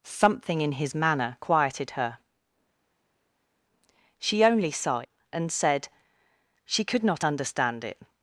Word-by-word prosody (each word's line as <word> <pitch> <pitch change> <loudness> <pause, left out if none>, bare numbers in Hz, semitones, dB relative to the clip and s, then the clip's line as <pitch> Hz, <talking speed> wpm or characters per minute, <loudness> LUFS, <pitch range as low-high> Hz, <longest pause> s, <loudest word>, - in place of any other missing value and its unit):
Something 200 -6 +1
in 150 -1 0
his 140 0 -4
manner 150 -6 +1
quieted 145 -4 +1
her. 120 0 -4 2.0
She 215 +1 +4
only 220 -8 +4
sighed 125 -3 -2 0.3
and 165 0 -3
said, 145 -3 +1 0.7
"she 220 - 0
could 250 +2 0
not 180 -8 +1
understand 135 -6 -1
it." - - -10
155 Hz, 115 wpm, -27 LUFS, 135-175 Hz, 2.0 s, She